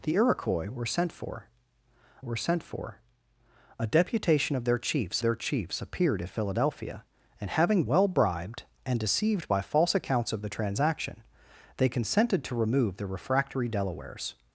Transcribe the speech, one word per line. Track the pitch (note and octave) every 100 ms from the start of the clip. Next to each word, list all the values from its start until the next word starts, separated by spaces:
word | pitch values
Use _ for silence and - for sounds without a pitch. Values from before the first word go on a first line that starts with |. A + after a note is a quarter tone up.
The | -
Iroquois | F3 B3 - - F2 F2+
were | B2+
sent | A#2 - F3
for | - - A2 - _ _ _ _ _ _ -
were | A#2+ A#2
sent | - E3+
for. | - - - - _ _ _ _ _ _ _ -
A | A#2
deputation | D#3 F3+ A3+ - D3+ -
of | C3+
their | A#2+ A#2+
chiefs | - D3+ G2 -
their | A#2 A2+
chiefs | - C3+ E2+ -
appeared | G2+ - F3 G2
at | F#2
Philadelphia, | - G2+ F#2+ C#3+ - - - _ _ _ _
and | G2
having | - F3 G#3 A2+
well | D3 G3+
bribed, | E3+ G#2 E2+ F2+ A2+ - _
and | - A#2+
deceived | G#2+ - G#3+ G3+ -
by | G2
false | - D3+ E3+
accounts | F3+ - B2+ A#2
of | G#2
the | G2+
transaction, | - G#2 G#2 D3+ D#3 - - - _ - - - -
they | B2+
consented | B2+ A2 - A#3+ F3
to | -
remove | A#2+ A2 C3+ A2+ F#2
the | G2
refractory | F#2+ - C3 C#3 C3+ A#2+
Delawares. | G#2+ G2 D#2+ C2+ A1 - - _